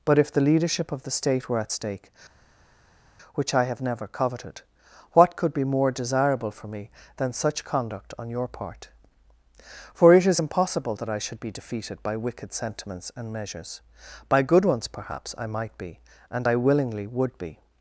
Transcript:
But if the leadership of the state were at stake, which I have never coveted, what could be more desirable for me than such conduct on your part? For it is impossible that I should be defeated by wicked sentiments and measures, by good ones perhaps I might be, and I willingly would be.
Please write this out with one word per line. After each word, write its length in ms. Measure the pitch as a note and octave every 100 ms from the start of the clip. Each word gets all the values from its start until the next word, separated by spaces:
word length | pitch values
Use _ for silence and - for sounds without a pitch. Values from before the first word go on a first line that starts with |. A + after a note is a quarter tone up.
But 160 | - C#3+
if 120 | C#3
the 100 | C#3+
leadership 500 | C#3 D#3+ E3 - D#3+
of 120 | C3+
the 80 | C#3
state 360 | - D3 C3 -
were 120 | A#2
at 140 | G#2+
stake, 420 | - G#2+ G2 - _ - _ _ _ _ _ _ _ _ _ -
which 200 | - C#3
I 100 | C3+
have 160 | B2+ A#2+
never 260 | B2+ A#2 G#2
coveted, 560 | - B2+ B2 - - _ _ _ - -
what 240 | - F3+ -
could 160 | E3
be 120 | D3
more 260 | C3+ C3+ C3+
desirable 600 | B2+ A#2+ C3 C#3+ B2+ A2
for 160 | - G#2+
me 240 | G#2+ G2+ - - -
than 160 | C3
such 320 | - D3+ -
conduct 480 | - C#3 A2+ G2+ - -
on 120 | A#2
your 180 | A#2+ B2
part? 400 | - F#2+ - - _ _ _ _ _ _ - - - -
For 180 | - E3+
it 140 | F3+ F#3
is 140 | F3
impossible 580 | D#3 - F3+ E3 B2+ G#2
that 140 | A2
I 80 | G#2+
should 220 | - A2
be 100 | A#2
defeated 520 | G2+ - A#2 - F#2+
by 140 | G#2+ A2
wicked 380 | A#2+ - -
sentiments 560 | - A#2 A2 G2+ F2+ - -
and 160 | A2+
measures, 480 | A2 G2+ E2 - - _ - - - -
by 140 | C3+
good 220 | C3 F3
ones 240 | F#3+ A#2+ -
perhaps 460 | - - - - -
I 100 | A2+
might 300 | G#2+ A2+ -
be, 240 | F#2 - _ - _
and 180 | B2 A#2+
I 100 | A#2+
willingly 500 | B2+ D3 C3 G#2+ G2+
would 300 | A#2+ C3 _
be. 220 | E2+ D2+ _ _